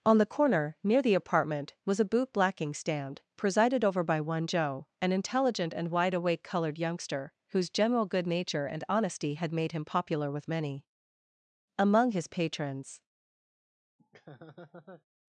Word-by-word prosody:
On 220 Hz, 0 st, +8 dB
the 215 Hz, -, +6 dB
corner, 170 Hz, -, +2 dB
near 235 Hz, +7 st, +4 dB
the 230 Hz, -6 st, +5 dB
apartment, 155 Hz, -5 st, 0 dB
was 195 Hz, +1 st, 0 dB
a 225 Hz, -, +5 dB
boot 245 Hz, +6 st, 0 dB
blacking 185 Hz, -7 st, +1 dB
stand, 145 Hz, -3 st, -5 dB
presided 220 Hz, +4 st, +3 dB
over 190 Hz, -3 st, +2 dB
by 165 Hz, -2 st, +1 dB
one 165 Hz, +1 st, -2 dB
Joe, 150 Hz, -5 st, -1 dB
an 185 Hz, 0 st, +1 dB
intelligent 195 Hz, -2 st, 0 dB
and 165 Hz, 0 st, -4 dB
wide 175 Hz, +2 st, +2 dB
awake 175 Hz, -1 st, 0 dB
colored 165 Hz, -5 st, -3 dB
youngster, 165 Hz, -4 st, -4 dB, 0.2 s
whose 185 Hz, -3 st, 0 dB
general 220 Hz, +3 st, +2 dB
good 185 Hz, -1 st, -1 dB
nature 170 Hz, -4 st, -1 dB
and 155 Hz, +3 st, -7 dB
honesty 185 Hz, -8 st, 0 dB
had 165 Hz, +1 st, -4 dB
made 160 Hz, 0 st, -2 dB
him 155 Hz, -2 st, -5 dB
popular 160 Hz, -5 st, -2 dB
with 145 Hz, 0 st, -8 dB
many. 150 Hz, -4 st, -5 dB, 0.9 s
Among 220 Hz, +5 st, +5 dB
his 170 Hz, -6 st, -3 dB
patrons 145 Hz, -5 st, -5 dB
170 Hz, 150 wpm, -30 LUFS, 155-200 Hz, 0.9 s, On